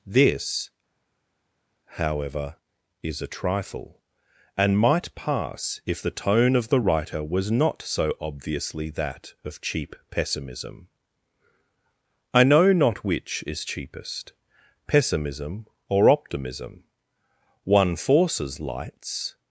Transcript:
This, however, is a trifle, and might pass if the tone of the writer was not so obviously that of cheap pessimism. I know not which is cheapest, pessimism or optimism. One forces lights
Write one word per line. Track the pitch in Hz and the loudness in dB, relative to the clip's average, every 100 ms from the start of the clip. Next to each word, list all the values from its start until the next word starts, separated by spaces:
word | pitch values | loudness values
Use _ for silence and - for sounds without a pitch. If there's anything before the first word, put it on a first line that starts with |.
This, | 98 110 135 69 - - - _ _ _ _ _ _ _ _ _ _ _ _ - | 2 4 4 2 -6 -8 -10 _ _ _ _ _ _ _ _ _ _ _ _ -4
however, | 80 76 71 73 71 - _ _ _ _ | -2 -2 -4 -4 -8 -12 _ _ _ _
is | 90 76 | -8 -6
a | - | -8
trifle, | - 90 98 95 64 - _ _ _ _ _ _ - | -4 -2 -2 -4 -12 -12 _ _ _ _ _ _ 0
and | 101 101 | 2 4
might | 117 170 - - | 4 2 -2 -10
pass | - 131 69 - - - - | -4 -4 -4 -8 -10 -8 -6
if | 85 | -4
the | 90 | -4
tone | - - 107 123 127 | -2 2 4 4 2
of | 113 | 2
the | 131 | 2
writer | 101 80 78 80 | 4 2 0 -6
was | 76 90 101 | -2 -2 0
not | 117 156 - | 2 2 -2
so | - - 78 - | -8 -2 -2 -2
obviously | 78 71 76 73 - 76 78 | -6 -6 -4 -4 -4 -6 -6
that | 76 73 67 - _ | -4 -6 -6 -18 _
of | - - | -12 -10
cheap | - 82 71 - _ | -6 -6 -6 -12 _
pessimism. | - 80 - 67 62 57 53 87 _ _ _ _ _ _ _ _ _ _ _ _ _ _ | -4 -4 -6 -8 -12 -14 -16 -20 _ _ _ _ _ _ _ _ _ _ _ _ _ _
I | 123 | 4
know | 131 147 190 | 6 6 6
not | 185 131 104 | 4 2 0
which | 104 78 - - | -2 -2 -2 -8
is | - 78 | -6 -8
cheapest, | - - 69 - - - - _ _ _ _ _ - | -8 -8 -10 -12 -12 -12 -14 _ _ _ _ _ 2
pessimism | 147 - 82 73 71 73 101 107 _ _ | 2 2 -2 -4 -6 -8 -8 -12 _ _
or | 98 110 | 6 6
optimism. | 147 - 71 65 64 60 50 _ _ _ _ _ _ _ _ | 6 0 -6 -6 -8 -12 -14 _ _ _ _ _ _ _ _
One | - 101 92 85 | 4 4 6 0
forces | - 147 180 - 69 71 | 2 4 4 -2 -6 -6
lights | 73 62 73 _ - - - _ _ | -6 -6 -8 _ -12 -10 -10 _ _